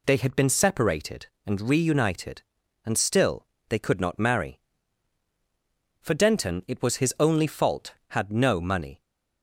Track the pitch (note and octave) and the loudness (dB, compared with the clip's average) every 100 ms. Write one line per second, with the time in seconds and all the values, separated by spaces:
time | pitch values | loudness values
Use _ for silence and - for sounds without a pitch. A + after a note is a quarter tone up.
0 | - C3+ C3 - C3+ - G3 F#3+ G#2+ D#2 | 2 2 2 2 2 4 2 2 0 0
1 | - - - _ - G2 A2 D3+ E3 D3 | -6 -14 -16 _ -6 -4 0 0 2 2
2 | G#2+ F2 - C2 _ _ _ _ - A2 | 0 -2 -10 -14 _ _ _ _ -4 -2
3 | - G3 B2 B1+ _ _ _ A2 - G2 | 2 2 2 -2 _ _ _ -4 -2 0
4 | F2+ - A2+ A#2+ C#2+ - _ _ _ _ | -2 0 0 0 -4 -10 _ _ _ _
5 | _ _ _ _ _ _ _ _ _ _ | _ _ _ _ _ _ _ _ _ _
6 | - D#3+ G#3+ A3 F#2+ F2 - B2 B2 - | -4 2 2 2 -2 -4 -6 -2 -2 0
7 | B2+ - D#3 D#3 D#3 - C#3 D2 - _ | -2 2 2 2 0 0 -2 -2 -10 _
8 | _ B2 G2 G#2+ C3 F#2 F2 F#2+ C#2 C2+ | _ -6 -2 0 2 2 -2 -4 -4 -16
9 | _ _ _ _ | _ _ _ _